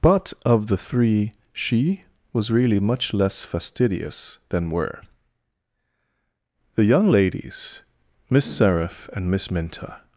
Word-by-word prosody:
But 185 +4 +4
of 115 -3 +4
the 100 -3 0
three 110 0 +1 0.2
she 150 +12 0 0.3
was 115 -1 -1
really 115 -3 +3
much 120 +5 0
less 100 -2 +1
fastidious 120 -8 -2
than 85 -2 -2
were 85 +2 -4 1.7
the 110 - +4
young 155 - +5
ladies, 95 - 0 0.5
Miss 140 +2 +4
Seraph 85 -7 +1
and 90 -2 -5
Miss 95 0 -1
Minta. 85 -2 -6
110 Hz, 120 wpm, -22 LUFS, 95-125 Hz, 1.7 s, young